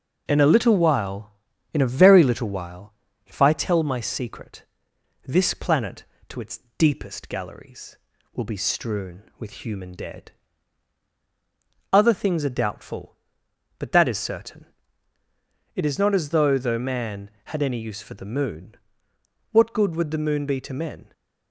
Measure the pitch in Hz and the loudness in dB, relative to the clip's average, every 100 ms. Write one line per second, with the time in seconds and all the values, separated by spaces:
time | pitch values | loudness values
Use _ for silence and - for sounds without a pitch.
0 | _ _ - 147 143 208 247 196 170 127 | _ _ 0 4 6 6 4 4 4 2
1 | 98 101 107 _ _ _ _ 147 127 131 | -2 -6 -12 _ _ _ _ -2 0 6
2 | 185 196 135 117 110 95 87 90 101 _ | 8 10 6 2 -4 -6 -8 -14 -18 _
3 | _ _ _ - 139 156 - 170 156 123 | _ _ _ 2 2 4 0 0 0 -4
4 | - - 123 - - - _ _ _ _ | -6 -6 -8 -8 -18 -20 _ _ _ _
5 | _ _ - 143 - - - 151 104 - | _ _ -2 0 0 -4 -2 -2 -2 -10
6 | - _ _ 131 110 - _ _ 156 - | -20 _ _ -10 -10 -14 _ _ 0 0
7 | 101 - - 98 92 - - 123 - _ | -10 -14 -8 -8 -8 -14 -20 -20 -20 _
8 | _ _ _ - 110 101 - - 120 104 | _ _ _ -8 -6 -6 -6 -6 -4 -4
9 | 92 90 - _ 107 - 117 101 92 90 | -6 -14 -20 _ -14 -10 -8 -8 -10 -10
10 | 87 - - _ _ _ _ _ _ _ | -10 -12 -18 _ _ _ _ _ _ _
11 | _ _ _ _ _ _ _ _ _ 196 | _ _ _ _ _ _ _ _ _ 4
12 | 214 214 196 170 143 120 110 - - 101 | 4 2 0 0 -2 -2 -4 -4 -10 -10
13 | 82 _ _ _ _ _ _ _ 127 180 | -10 _ _ _ _ _ _ _ 0 2
14 | 147 104 - 92 - - - _ _ _ | 2 -2 -8 -10 -12 -20 -20 _ _ _
15 | _ _ _ _ _ _ _ - 151 143 | _ _ _ _ _ _ _ -4 -4 0
16 | 202 196 147 160 147 135 123 117 131 127 | 0 0 0 2 2 2 0 -2 -2 -4
17 | 117 101 101 _ - 151 139 123 110 98 | -4 -8 -12 _ -10 -4 -2 -2 -6 -12
18 | - 101 98 127 131 80 92 _ _ _ | -14 -12 -6 -4 -4 -6 -14 _ _ _
19 | _ _ _ _ _ 220 220 - 202 160 | _ _ _ _ _ 4 4 2 0 0
20 | 156 151 151 147 143 135 - 131 160 82 | -2 -2 0 -2 -2 -4 -4 -6 -6 -8
21 | - _ _ _ _ | -18 _ _ _ _